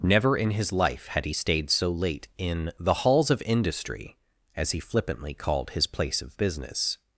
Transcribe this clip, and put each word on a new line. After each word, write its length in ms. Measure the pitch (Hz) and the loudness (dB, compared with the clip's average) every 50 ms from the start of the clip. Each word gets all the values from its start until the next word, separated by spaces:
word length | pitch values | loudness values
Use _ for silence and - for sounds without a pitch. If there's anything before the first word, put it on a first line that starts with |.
Never 340 | - 92 98 107 110 135 135 | 6 6 4 6 6 4 2
in 160 | - 110 107 | 2 0 0
his 200 | 104 107 107 - | 0 0 -2 -2
life 360 | 95 92 90 71 64 69 - | 2 2 2 2 2 -2 -10
had 180 | - - 76 71 | -4 -4 -2 -2
he 80 | 78 | -2
stayed 380 | 73 - - - 82 80 76 71 | -6 -2 0 2 2 0 2 0
so 200 | - - 90 87 | 0 0 2 0
late 400 | 87 85 92 90 76 - - _ _ | 0 0 -2 -2 -2 -6 -10 _ _
in 340 | - 95 87 85 85 80 82 - - | -6 -4 -2 -2 -2 -4 -6 -6 -2
"the 140 | 85 92 85 | 0 2 2
halls 360 | - - 127 131 156 156 - | 4 4 4 6 6 6 4
of 120 | 143 - | 2 0
industry," 760 | - 110 113 120 107 90 76 - - - - - - - - _ _ _ _ _ _ _ _ | 2 0 2 2 2 2 -2 -2 -8 -8 -8 -8 -10 -16 -18 _ _ _ _ _ _ _ _
as 160 | 78 78 - | -4 -4 -2
he 80 | - 82 | -2 -4
flippantly 540 | - - - 117 - - 80 57 - 76 71 | -6 0 0 0 0 0 -6 -6 -6 -10 -10
called 380 | - - 82 76 69 62 - | -6 -2 0 0 0 -2 -4
his 160 | - 85 - | -2 -2 -2
place 340 | - - - 82 73 - - | -2 0 -4 -2 -2 -2 -6
of 160 | - 71 - | -6 -8 -4
business. 640 | - 104 98 82 76 65 - - - - - - _ _ _ _ | -2 -2 0 0 -4 -8 -8 -6 -4 -4 -4 -4 _ _ _ _